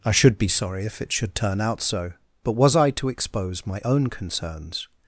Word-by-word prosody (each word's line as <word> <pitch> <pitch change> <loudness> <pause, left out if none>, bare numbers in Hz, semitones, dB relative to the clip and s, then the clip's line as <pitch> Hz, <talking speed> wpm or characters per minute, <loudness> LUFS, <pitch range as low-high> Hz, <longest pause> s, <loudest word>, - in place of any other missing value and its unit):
"I 110 - -1
should 110 +2 +5
be 105 - 0
sorry 95 +1 +3
if 110 -2 -9
it - - -10
should 95 - -3
turn 100 -1 -2
out 110 0 -4
so, 90 0 +2 0.3
but 115 - -3
was 140 +7 +5
I 150 -3 +4
to 135 0 -3
expose 90 -7 -2
my 100 +1 -8
own 130 +2 0
concerns?" 85 -4 -4
105 Hz, 215 wpm, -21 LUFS, 90-120 Hz, 0.3 s, should